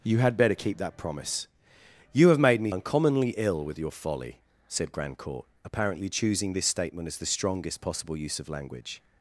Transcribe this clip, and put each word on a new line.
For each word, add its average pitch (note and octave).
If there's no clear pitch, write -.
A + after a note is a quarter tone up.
"You A2+
had A#2+
better A2
keep G2+
that F2+
promise. -
You E3
have D#3
made B2
me A2
uncommonly C3+
ill F#2
with D2+
your D#2
folly," B1+
said -
Grandcourt, C#2
apparently G2
choosing G2+
this F#2
statement E2+
as D#2
the E2
strongest F#2
possible D#2+
use D2+
of D#2
language. C2+